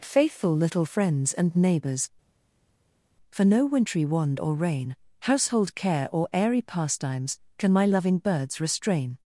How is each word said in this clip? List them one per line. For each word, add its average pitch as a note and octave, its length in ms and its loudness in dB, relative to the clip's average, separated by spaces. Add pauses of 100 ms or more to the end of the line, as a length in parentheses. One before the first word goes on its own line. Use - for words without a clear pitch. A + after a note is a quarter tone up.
Faithful C#4 500 0
little D#3+ 320 2
friends D3+ 500 0
and F3 220 0
neighbors, D#3+ 540 0 (1200)
For G3+ 160 0
no A3+ 200 6
wintry A#3+ 380 0
wand D3 360 0
or D#3 160 -2
rain, D3 420 -4 (260)
Household A#3+ 540 0
care D3+ 360 0
or E3+ 220 -2
airy A#3 280 0
pastimes, C3+ 800 -6 (180)
Can F#3+ 140 2
my G3 140 4
loving F#3 320 2
birds D#3 420 -2
restrain. D3+ 580 -2 (160)